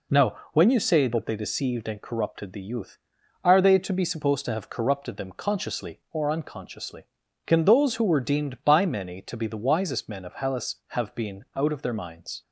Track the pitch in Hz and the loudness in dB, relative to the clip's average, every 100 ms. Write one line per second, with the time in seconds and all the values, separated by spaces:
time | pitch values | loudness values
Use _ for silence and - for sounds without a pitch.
0 | _ 139 117 - - - 208 262 - 160 | _ 4 4 0 -2 4 6 4 4 2
1 | 131 117 - 107 107 - 131 120 110 104 | 4 0 -2 -4 -4 -2 -2 -2 -4 -8
2 | - 113 104 - 98 101 95 120 92 - | -6 -2 -2 -4 -10 -10 -6 -8 -8 -16
3 | _ _ _ _ 175 190 190 190 190 185 | _ _ _ _ 4 6 6 4 2 -2
4 | 180 156 143 139 - 107 - - 117 139 | -2 -2 -2 -2 -2 -6 -6 -4 0 0
5 | - 101 95 - - 202 - - 90 80 | -4 -8 -10 -4 -4 -2 -4 -6 -10 -12
6 | _ 156 147 160 - 98 92 - - 80 | _ -4 -2 -2 -6 -12 -14 -12 -12 -14
7 | _ _ _ _ - 160 160 254 285 - | _ _ _ _ 0 4 6 6 4 0
8 | 214 151 117 143 147 120 - 156 190 113 | 2 2 2 -2 -2 -2 4 4 4 -2
9 | 90 92 - 113 110 110 117 165 185 120 | -4 -10 -10 -6 -4 -2 0 0 0 -6
10 | - 101 90 - 135 127 - - _ - | -6 -10 -10 -6 -4 -4 -6 -12 _ -6
11 | 110 - 107 98 - 135 151 147 131 110 | -6 -4 -6 -6 -10 -2 -2 -2 -4 -4
12 | 85 82 - - _ | -6 -12 -14 -16 _